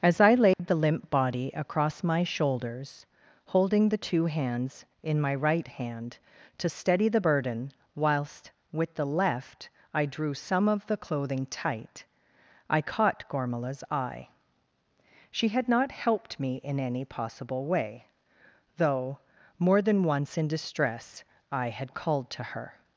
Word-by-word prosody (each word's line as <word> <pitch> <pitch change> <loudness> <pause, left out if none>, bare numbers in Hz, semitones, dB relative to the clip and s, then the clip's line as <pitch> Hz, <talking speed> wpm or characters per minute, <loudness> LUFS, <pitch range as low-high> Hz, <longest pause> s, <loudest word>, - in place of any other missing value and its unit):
As 175 -1 +6
I 210 +2 +10
laid 195 -7 +6
the 185 - +3
limp 155 0 +1
body 130 -2 +1
across 150 +1 -2
my 170 0 +2
shoulders, 135 -6 -2 0.4
holding 210 +3 +4
the 215 0 0
two 170 -3 +1
hands 130 -5 -3 0.2
in 155 -1 +1
my 140 -1 +1
right 155 +4 +1
hand 120 -1 -8 0.4
to 175 - -1
steady 180 +6 +2
the 225 0 +3
burden 140 - +1 0.2
whilst 145 -1 0 0.2
with 165 +1 -2
the 150 -3 -1
left 150 -4 -1 0.2
I 150 -1 +2
drew 145 +1 -3
some 185 +8 +1
of 210 -1 +1
the 215 - 0
clothing 140 -7 -3
tight, - - -5 0.7
I 155 - +4
caught 210 +6 +1
Gormala's 125 0 -4
eye. 135 -4 -4 1.0
She 230 - +2
had 250 +3 0
not 250 +3 +4
helped 225 -7 -1
me 130 -2 -3
in 140 0 -3
any 130 0 -3
possible 130 +2 -6
way, 120 - -1 0.7
though 140 -5 +1 0.4
more 190 +3 +5
than 205 -3 +4
once 145 0 0
in 160 - +2
distress 150 -6 -3 0.3
I 125 -2 -2
had 125 +4 -9
called 145 -6 -2
to - - -7
her. - - -10
150 Hz, 145 wpm, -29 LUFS, 130-180 Hz, 1.0 s, I